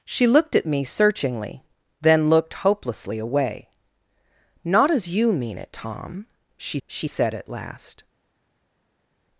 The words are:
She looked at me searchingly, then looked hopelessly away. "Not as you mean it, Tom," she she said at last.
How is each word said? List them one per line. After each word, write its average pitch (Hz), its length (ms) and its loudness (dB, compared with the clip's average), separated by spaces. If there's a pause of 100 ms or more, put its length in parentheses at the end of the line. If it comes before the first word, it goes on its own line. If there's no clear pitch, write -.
She - 220 2
looked 277 280 4
at - 100 4
me 143 180 0
searchingly, 127 800 0 (380)
then 156 280 4
looked 160 260 2
hopelessly 117 640 -2
away. 120 500 -4 (920)
"Not 208 280 2
as 254 160 0
you 214 260 0
mean 120 240 -4
it, - 140 -14
Tom," 113 560 -10 (300)
she - 300 -6
she - 200 -4
said 117 280 0
at 104 160 -12
last. 101 540 -10 (1400)